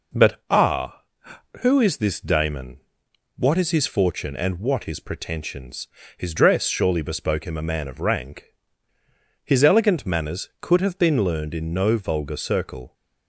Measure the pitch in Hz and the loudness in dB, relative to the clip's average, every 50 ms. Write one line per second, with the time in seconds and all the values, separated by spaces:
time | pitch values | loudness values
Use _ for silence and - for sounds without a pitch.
0 | _ _ - 113 117 107 - _ _ _ - 208 175 98 73 67 67 - - _ | _ _ 4 6 6 6 4 _ _ _ 4 4 4 4 2 -2 -4 -8 -10 _
1 | _ _ _ _ _ - - - _ _ - - - 247 277 277 240 196 - - | _ _ _ _ _ -20 -20 -20 _ _ -14 0 2 4 4 4 4 2 2 2
2 | 107 101 90 - - 82 85 78 78 76 73 67 64 64 64 - _ _ _ _ | 0 0 0 -2 0 2 2 2 2 0 -2 -6 -8 -10 -14 -18 _ _ _ _
3 | _ _ _ _ _ _ _ - - 135 165 185 175 - - 156 - - - 107 | _ _ _ _ _ _ _ 0 0 2 2 2 0 0 0 0 0 0 0 2
4 | 95 90 - - - 73 67 57 85 95 90 85 101 127 139 120 - - 78 - | 2 2 0 -2 -8 -8 -6 -2 -2 -2 -2 -2 -2 -2 -2 -2 -4 -6 -10 -10
5 | _ - 82 - - - 82 80 73 - - 73 65 64 65 - - _ _ - | _ -10 -10 -10 -6 -8 -6 -6 -6 -8 -10 -10 -12 -12 -14 -14 -16 _ _ -20
6 | - - - _ - 87 80 85 139 185 196 117 - - - - 104 92 90 85 | -20 -20 -10 _ -6 -6 2 4 4 4 4 2 -2 -4 -2 0 0 2 2 0
7 | 76 - 80 - _ 78 78 78 - 87 80 78 80 80 80 80 73 67 64 69 | -2 -4 -8 -4 _ -2 -2 -2 -4 -6 -6 -6 -4 -4 -4 -4 -6 -8 -8 -4
8 | 82 104 113 78 62 67 71 - - _ _ _ _ _ _ _ _ _ _ _ | -2 -2 -2 -2 -4 -12 -14 -18 -20 _ _ _ _ _ _ _ _ _ _ _
9 | _ _ _ _ _ _ _ _ _ - 143 123 135 151 185 226 208 214 185 143 | _ _ _ _ _ _ _ _ _ 0 2 4 6 6 6 6 4 2 0 0
10 | - 95 87 82 78 76 82 92 - _ _ _ - - 175 175 185 - 87 _ | -2 -2 -2 -2 -2 -4 -6 -6 -8 _ _ _ 0 2 2 2 2 -2 0 _
11 | 175 165 151 127 101 90 82 78 78 76 80 80 80 82 82 92 95 107 117 110 | 0 2 2 2 2 0 0 -2 -4 -4 -4 -4 -4 -2 -2 0 0 0 0 0
12 | 101 - 80 78 76 69 76 - - - 107 95 82 - - 65 62 - _ _ | -2 -2 -2 -2 -2 -4 -8 -8 -4 -2 -2 -2 -2 -6 -10 -12 -12 -14 _ _
13 | _ _ _ _ _ | _ _ _ _ _